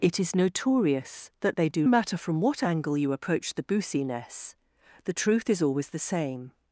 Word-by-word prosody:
It 175 +1 +3
is 185 -1 -1
notorious 185 - +1
that 200 - 0
they 165 -2 +3
do 155 0 0
matter 230 -6 +4
from 165 -2 -2
what 275 +6 +1
angle 155 -4 0
you 140 -1 +1
approach 160 +4 -2
the - - -5
busi 185 -9 -1
ness, 120 -2 -8 0.5
the 185 - -3
truth 220 +5 +1
is 200 -5 +2
always 145 -1 0
the 160 - -7
same. 135 -8 -4
170 Hz, 190 wpm, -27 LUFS, 145-195 Hz, 0.5 s, matter